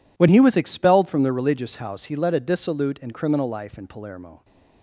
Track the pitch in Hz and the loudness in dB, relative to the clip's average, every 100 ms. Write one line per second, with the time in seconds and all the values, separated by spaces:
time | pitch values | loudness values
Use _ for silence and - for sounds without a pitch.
0 | _ _ 175 208 269 190 - - 180 190 | _ _ 6 8 6 4 -4 0 4 4
1 | 180 151 135 127 135 135 120 - 113 98 | 2 0 0 0 -2 -2 -6 -10 -12 -12
2 | - 147 170 165 127 175 - 147 139 139 | -10 -4 -2 -2 -2 -6 -4 -4 -4 -4
3 | 123 - 156 147 127 107 104 - 98 - | -12 -6 -2 -2 -2 -6 -12 -14 -16 -14
4 | 104 92 87 85 _ _ _ _ | -14 -14 -16 -20 _ _ _ _